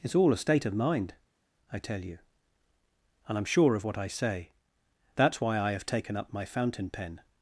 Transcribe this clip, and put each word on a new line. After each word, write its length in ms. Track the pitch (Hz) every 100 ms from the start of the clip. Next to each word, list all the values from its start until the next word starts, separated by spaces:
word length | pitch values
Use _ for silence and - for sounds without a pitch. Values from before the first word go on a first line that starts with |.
It's 120 | 120
all 180 | 175 180
a 40 | 110
state 280 | - 151
of 80 | 113
mind, 400 | 101 131 156 92 - _ _ _ _ _
I 80 | 101
tell 240 | - 101
you 160 | 90 85 _ _ _ _ _ _ _ _ _ _ -
and 80 | 107
I'm 80 |
sure 280 | 101 - 151
of 120 | 107
what 120 | 107 101
I 100 | 98
say. 420 | - 120 92 85 _ _ _ _ _ _
That's 240 | - 139 -
why 180 | 113 110
I 140 | 104
have 140 | 98
taken 320 | - 117 - 104
up 160 | -
my 100 | 104
fountain 460 | 95 123 123 - 92
pen. 320 | - 87 85 _ _